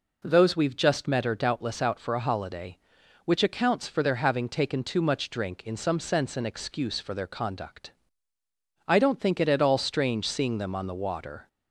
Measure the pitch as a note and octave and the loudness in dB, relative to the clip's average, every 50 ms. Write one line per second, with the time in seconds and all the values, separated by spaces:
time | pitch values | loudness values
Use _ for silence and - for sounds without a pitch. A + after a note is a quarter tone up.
0 | _ _ _ _ - F3 D3 F3 F#3 F3 - E3+ D3+ C#3 B2 - - D3+ C3+ - | _ _ _ _ -4 4 6 8 8 6 6 2 0 0 0 4 4 4 4 2
1 | - D3 C#3 B2+ A#2 B2 A2 - - B2 A#2+ - A2+ A#2 A2 - C3+ A#2+ A2 - | -2 0 0 2 2 0 -2 0 0 0 0 0 -4 -6 -4 0 -2 -2 -2 -2
2 | - - A#2 A#2+ A#2 A#2+ A#2+ G#2+ G2 F#2 F#2 F2 F2+ F#2 F#2 _ _ _ _ _ | -4 -4 -4 -2 0 0 -2 -2 -2 -6 -8 -8 -10 -12 -14 _ _ _ _ _
3 | _ _ _ _ _ - F3 - G#3+ G3 - - A#3+ B3 A#3+ - - - - - | _ _ _ _ _ 0 2 2 2 0 0 0 0 2 2 0 -4 -4 -2 0
4 | C#3+ C#3+ C3 A#2 C#3+ C#3 B2 B2 A#2+ A#2+ - - C#3+ - - C3 B2 - - F3+ | 2 2 0 2 2 2 2 2 -2 -2 0 -2 0 0 0 -4 -4 -2 -2 0
5 | E3 D3+ C#3 - - - - A#2+ G#2+ F#2 F#2 - - A2+ A2+ G#2+ - E3+ E3 E3 | 2 2 0 0 -4 -6 -4 -4 -4 -4 -4 -8 -8 -8 -8 -2 -2 -2 -2 -2
6 | - - F#3 D#3+ C#3 - - C3+ A#2+ A2 - - - - - - C#3 A2 - - | -2 -2 0 0 0 -2 -4 -4 -4 -4 -6 -8 -12 -8 -4 -4 -4 -2 -4 -6
7 | - - G2 G2 F#2+ - - - A#2 G#2 F#2+ F2+ E2 - _ - - - _ _ | -6 -6 -6 -6 -6 -6 -6 -6 -6 -6 -4 -8 -10 -14 _ -20 -20 -20 _ _
8 | _ _ _ _ _ _ _ _ _ _ _ _ _ _ _ _ _ - E3+ G#3 | _ _ _ _ _ _ _ _ _ _ _ _ _ _ _ _ _ 2 4 4
9 | C4 C#4 C4 - - G3 F3 - E3 D3+ C#3+ C3+ D3 C#3 C3+ C3 - - - D#3 | 4 4 2 0 0 0 0 2 2 2 4 4 4 4 4 2 0 -2 0 0
10 | C#3 B2+ A#2 A2 G2 - - - C#3 B2 A#2 G#2 G#2 F#2+ F#2 F#2+ F#2+ F#2+ F2+ F#2 | 0 2 0 0 -2 -4 -2 -2 -2 0 0 -2 -4 -4 -4 -4 -4 -6 -6 -4
11 | G2 G2 F2 D#2+ D2 C#2+ D2 D#2 - _ _ _ _ _ | -4 -4 -6 -6 -8 -12 -14 -14 -16 _ _ _ _ _